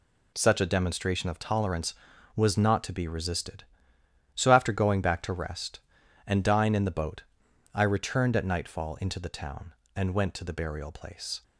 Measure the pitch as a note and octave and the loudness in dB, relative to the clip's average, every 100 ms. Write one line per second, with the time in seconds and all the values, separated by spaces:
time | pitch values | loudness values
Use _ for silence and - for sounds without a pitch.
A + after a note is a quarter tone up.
0 | _ _ _ - A2+ G#2+ F#2 F#2+ F2+ - | _ _ _ 2 4 4 2 2 0 -2
1 | F#2+ F2+ F2+ D#2+ - G#2+ G#2 E2+ - - | -2 -2 -4 -6 -2 0 0 -2 -4 -10
2 | - - - - G#2+ G2+ G#2+ A2+ - F#2 | -20 -20 -10 2 2 4 4 2 0 -6
3 | E2 E2 F2 E2+ - - - _ _ _ | -4 -4 -4 -4 -6 -14 -20 _ _ _
4 | _ _ _ - C3 B2+ - G2+ G#2 G2 | _ _ _ -2 6 6 6 2 2 4
5 | F2+ E2+ - F2+ E2 - - - _ _ | 2 -2 -4 -6 -6 -8 -12 -14 _ _
6 | _ _ - G2 G2 G#2 G#2+ G#2 G2 D#2+ | _ _ 0 2 4 4 4 2 0 -2
7 | D#2 - - _ _ _ _ - G#2 - | -4 -6 -20 _ _ _ _ 0 2 2
8 | - C3 B2+ A2+ F#2 F2 - - D#2 D2 | 0 0 2 0 0 -2 -4 -8 -8 -4
9 | F#2+ F2+ F2 - D2 C#2 E2+ - _ - | -6 -4 -8 -8 -10 -10 -14 -18 _ -4
10 | F#2+ F#2+ F#2+ - F2+ E2 D#2+ D2+ D2 - | -2 0 -2 -4 -8 -6 -6 -6 -10 -12
11 | - - - - _ | -16 -12 -10 -10 _